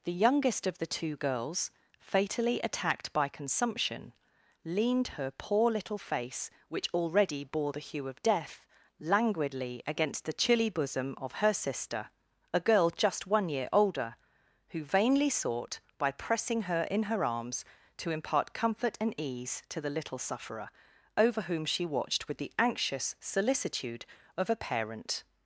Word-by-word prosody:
The 175 +3 -1
youngest 260 -1 +4
of 185 -1 -2
the 165 - -2
two 150 0 -2
girls, 140 +3 -1 0.3
fatally 220 +5 +1
attacked - - -1
by 145 -2 +3
consumption, 220 - -1 0.5
leaned 240 +9 +2
her 135 -3 -5
poor 210 - +3
little 210 -1 -3
face, 125 -8 -4 0.2
which - - -2
already 170 -3 +2
bore 145 +1 -2
the 145 +1 -8
hue 140 -3 -5
of 130 -1 -10
death, 190 -10 +1 0.3
languidly 150 - +1
against 150 0 -1
the 155 - -2
chilly 230 +2 +4
bosom 135 -7 -2
of 130 - -6
her 215 0 +4
sister, 135 - -3 0.4
a 180 - +3
girl 180 -2 +6
just 200 +2 +1
one 210 -1 +3
year 135 -5 -2
older, 195 - +3 0.5
who 160 - -5
vainly 245 - +4
sought, 120 - -1 0.2
by 140 - +3
pressing 230 - -1
her 170 -3 0
in 205 +3 +2
her 215 -3 0
arms, 120 -2 -2 0.3
to - - -4
impart 155 -2 0
comfort 230 0 0
and 220 0 0
ease 125 -4 -4
to - - -5
the 145 -2 -3
little 145 -3 -4
sufferer, - - -6 0.4
over 225 0 +5
whom 170 -4 -2
she 165 +3 +1
watched 140 -7 0
with 150 - -6
the 145 - -5
anxious 225 - +2
solicitude 195 - -1 0.3
of 185 +4 -1
a 230 - +4
parent. 110 - -3
170 Hz, 155 wpm, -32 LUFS, 140-215 Hz, 0.5 s, girl